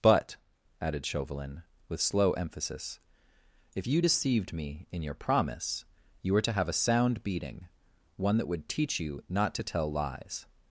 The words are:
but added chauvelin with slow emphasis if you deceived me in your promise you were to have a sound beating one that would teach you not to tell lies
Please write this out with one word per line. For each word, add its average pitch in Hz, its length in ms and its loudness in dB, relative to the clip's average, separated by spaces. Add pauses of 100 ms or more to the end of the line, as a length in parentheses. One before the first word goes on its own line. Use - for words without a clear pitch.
but - 360 6 (440)
added 73 240 -2
chauvelin 69 560 -4 (260)
with 82 140 -4
slow 98 300 4
emphasis - 680 -6 (760)
if 95 120 -4
you 143 160 2
deceived 131 540 2
me 76 400 -6
in 87 80 -4
your 73 140 -4
promise - 720 -2 (340)
you 92 140 2
were 107 80 4
to 113 100 -2
have 92 160 0
a 85 60 -4
sound 120 480 2
beating 85 460 -6 (480)
one 101 200 2
that 107 100 2
would 82 220 -4
teach - 320 -2
you 73 260 -6
not 98 280 0
to - 80 -6
tell 76 280 -2
lies 73 540 -4 (260)